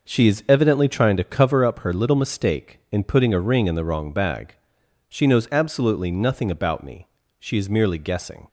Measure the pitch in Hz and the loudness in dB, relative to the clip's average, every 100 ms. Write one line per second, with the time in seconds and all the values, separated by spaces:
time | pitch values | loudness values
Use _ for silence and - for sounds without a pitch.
0 | - - 113 101 - 139 151 139 143 - | -6 2 2 2 2 4 4 4 0 2
1 | 113 95 - - 131 135 123 - 87 90 | 2 2 -2 2 2 4 0 0 -4 -2
2 | 123 143 135 - 104 73 - - _ 104 | 0 0 0 -2 -2 -2 -8 -20 _ -4
3 | 101 139 123 92 98 127 98 82 82 78 | 0 2 2 0 0 0 0 -2 -2 -4
4 | 76 85 95 60 - _ _ _ _ _ | -4 -4 -4 -4 -12 _ _ _ _ _
5 | _ - 143 120 113 147 160 - 117 90 | _ -2 2 2 2 -2 -2 -2 -2 0
6 | 90 87 120 123 110 80 87 80 69 76 | -2 -2 -2 -2 -6 -2 -4 -4 -10 -18
7 | - _ _ _ - 110 98 110 107 82 | -20 _ _ _ -6 -4 -2 0 0 -2
8 | 78 90 - 80 80 | -4 -6 -8 -18 -20